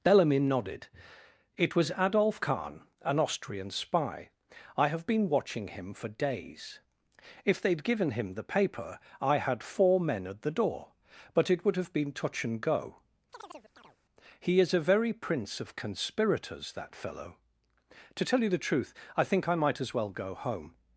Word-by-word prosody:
Bellamy 175 -7 +8
nodded. 135 -3 0 0.7
"It 170 - +2
was 170 -1 +4
Adolf 210 +3 +3
Kahn, - - -3
an - - +1
Austrian 100 0 -2
spy. 95 - -2 0.4
I - - +5
have 165 +2 -4
been 220 -2 +2
watching 115 -8 -1
him 95 +1 -10
for 115 - -8
days. 125 +3 -5 0.7
If 195 -3 +3
they'd 175 -7 +1
given 210 -10 +1
him 110 -5 -4
the - - -7
paper 195 -1 -1 0.2
I - - +4
had - - -1
four 185 -3 +4
men 140 - -1
at 95 +3 -10
the 150 - -1
door, 150 - -2 0.4
but 165 +3 +4
it 180 -1 +3
would 200 -2 +3
have 185 -2 -3
been 145 -2 -1
touch 150 0 -3
and 115 -3 -3
go. 155 +7 -1 1.4
He 180 +1 +4
is 180 - +4
a 180 -2 +2
very 220 +4 +5
prince 220 - -4
of - - -10
conspirators, 215 -2 -2
that - - -11
fellow. - - -11 0.8
To - - -1
tell 255 -1 +3
you 220 - +2
the 180 - 0
truth, - - 0 0.2
I - - +5
think 185 -4 +1
I 175 - +3
might 145 -5 +2
as 130 - -4
well 105 - -1
go 95 -1 -7
home." - - -6
165 Hz, 170 wpm, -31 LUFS, 130-190 Hz, 1.4 s, Bellamy